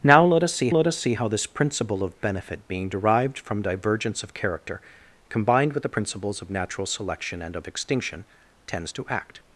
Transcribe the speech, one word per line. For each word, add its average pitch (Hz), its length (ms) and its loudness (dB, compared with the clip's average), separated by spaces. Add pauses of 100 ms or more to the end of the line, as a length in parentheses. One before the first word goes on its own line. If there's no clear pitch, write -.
Now 147 220 10
let 165 160 6
us 170 140 0
see 127 140 0
let 160 160 4
us 165 140 0
see 123 140 0
how 113 140 -2
this 104 200 -2
principle 107 560 -2
of 90 180 -6
benefit 95 460 -6
being 92 200 -4
derived 110 520 2
from 104 240 -4
divergence 104 600 -2
of - 120 -18
character, - 440 -6 (500)
combined 123 440 2
with 139 80 -2
the 127 80 -6
principles 104 560 -4
of 87 80 -14
natural 95 360 -4
selection 90 560 -8
and 85 120 -10
of 85 140 -10
extinction, - 560 -6 (420)
tends 82 280 -8
to 131 140 -10
act. - 340 -8 (140)